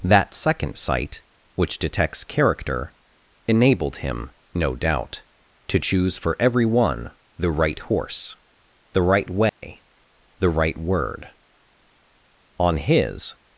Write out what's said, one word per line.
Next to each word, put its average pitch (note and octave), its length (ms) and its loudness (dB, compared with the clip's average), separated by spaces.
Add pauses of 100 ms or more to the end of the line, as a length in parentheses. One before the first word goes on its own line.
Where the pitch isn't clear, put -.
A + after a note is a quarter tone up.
That G2 300 4
second - 440 0
sight C2+ 440 -2 (340)
which - 220 0
detects - 460 -2
character, C#2+ 720 -2 (540)
enabled A2 500 2
him, A#1 340 -6 (220)
no D2 220 0
doubt, C#2+ 460 -2 (460)
to F#2+ 120 0
choose F#2 380 0
for - 220 -4
every B2 260 2
one F2+ 460 0 (260)
the E2+ 140 0
right D#2 300 0
horse, - 560 -2 (560)
the F#2 100 4
right F#2+ 260 4
way, - 540 -2 (560)
the F#2 100 2
right D#2+ 300 0
word. E2 480 -2 (1300)
On F2 160 2
his D2 580 0 (220)